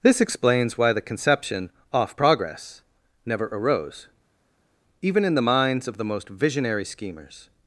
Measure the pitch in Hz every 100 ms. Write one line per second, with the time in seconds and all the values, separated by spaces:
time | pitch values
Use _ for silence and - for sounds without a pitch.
0 | 247 247 233 - 123 123 117 - 117 107
1 | - 110 - 139 - 98 92 _ _ 131
2 | 107 - 143 143 85 - - - _ _
3 | _ _ - 110 110 104 120 113 73 -
4 | - _ _ _ _ _ _ _ _ _
5 | 185 202 196 147 117 131 131 127 123 110
6 | 107 104 - 95 151 139 120 107 95 -
7 | 101 80 71 - - _